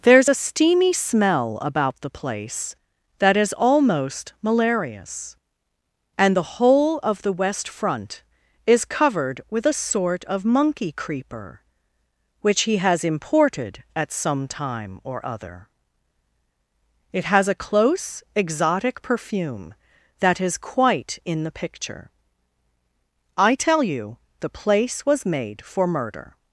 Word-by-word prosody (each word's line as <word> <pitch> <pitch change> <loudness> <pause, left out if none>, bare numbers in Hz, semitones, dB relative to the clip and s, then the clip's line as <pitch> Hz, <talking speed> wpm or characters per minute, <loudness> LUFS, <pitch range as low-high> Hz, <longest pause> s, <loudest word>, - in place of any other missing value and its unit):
There's 260 +3 +9
a 280 - +6
steamy 355 +6 +3
smell 180 - +1
about 150 -2 -1
the 145 - -9
place 115 -5 -7 0.4
that 195 0 +6
is 210 -1 +2
almost 235 - +2
malarious, 220 - -2 0.8
and 195 -1 +4
the 180 +3 -3
whole 285 +6 +5
of 215 -6 -3
the 200 -1 0
west 190 +2 -2
front - - -5 0.4
is 235 0 +5
covered 145 - 0
with 230 +4 -4
a 300 - +4
sort 180 -9 -1
of 195 +2 -5
monkey 255 - +1
creeper, 130 - -10 0.8
which 205 -2 +3
he 215 0 +1
has 180 -4 +2
imported 155 - 0
at 155 -1 -4
some 140 -4 -2
time 115 -10 -8
or 130 -1 -9
other. 95 -4 -11 1.4
It 180 - -3
has 195 +2 +4
a 195 - -2
close, 245 - +1
exotic 180 +5 0
perfume 185 - -5 0.5
that 185 -2 +4
is 180 -2 -1
quite 255 -4 0
in 160 -3 -3
the 160 - -6
picture. - - -10 1.3
I 205 +7 +6
tell 320 +1 +3
you, 120 - -5 0.2
the - - -6
place 210 +4 0
was 285 -3 +1
made 130 - -4
for 190 -2 -2
murder." 120 - -6
190 Hz, 125 wpm, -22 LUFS, 140-235 Hz, 1.4 s, There's